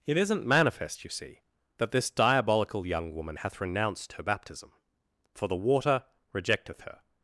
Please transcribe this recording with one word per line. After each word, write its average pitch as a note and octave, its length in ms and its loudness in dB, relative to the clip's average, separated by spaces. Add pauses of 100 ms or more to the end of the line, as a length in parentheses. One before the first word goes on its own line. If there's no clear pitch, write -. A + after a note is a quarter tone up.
It D3 120 0
isn't G3 280 0
manifest, B2+ 580 2
you - 60 -14
see, - 320 -12 (360)
that A#2 140 -2
this B2+ 180 0
diabolical A2 760 2
young E2 280 -2
woman D#2 240 -8
hath - 260 -6
renounced G2 520 -2
her F#2 100 -12
baptism, - 480 -6 (640)
for G2+ 140 -4
the F#2 80 0
water C3 480 2 (280)
rejecteth G2 500 -2
her. - 180 -16 (240)